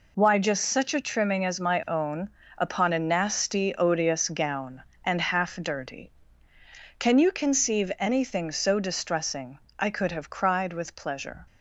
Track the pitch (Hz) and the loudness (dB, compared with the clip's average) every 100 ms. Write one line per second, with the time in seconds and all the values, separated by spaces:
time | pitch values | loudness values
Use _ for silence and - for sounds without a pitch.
0 | _ - 214 208 202 202 - 262 269 294 | _ 4 6 6 4 0 0 0 0 -2
1 | - 233 208 190 185 180 175 180 - 165 | -2 -2 0 0 0 -2 0 0 0 -2
2 | 151 156 202 - - - 175 - 175 165 | -2 -4 -8 -12 -20 -6 -4 0 2 2
3 | 160 170 202 - - 202 196 - 175 170 | 2 2 2 -2 -2 0 -2 2 2 4
4 | 165 160 - 160 151 139 131 131 - _ | 2 0 -2 -2 -2 -4 -8 -14 -20 _
5 | - 175 - 175 175 - 165 143 127 - | -2 -2 0 0 -2 -4 -6 -6 -8 -14
6 | - - - - _ - - - - _ | -18 -20 -20 -20 _ -20 -20 -20 -20 _
7 | 240 254 359 - 285 269 - 214 185 - | 4 6 6 4 0 2 2 0 0 -2
8 | 196 254 254 190 165 - 196 208 190 175 | 0 0 0 -2 -4 -2 0 2 0 -4
9 | - 160 - 143 127 143 _ - 208 - | -2 -2 -2 -6 -10 -16 _ -4 -4 0
10 | 185 165 - - 190 185 190 170 170 - | -2 -2 -10 0 0 2 -2 -4 -8 -8
11 | 151 139 - - - _ | -6 -6 -8 -12 -20 _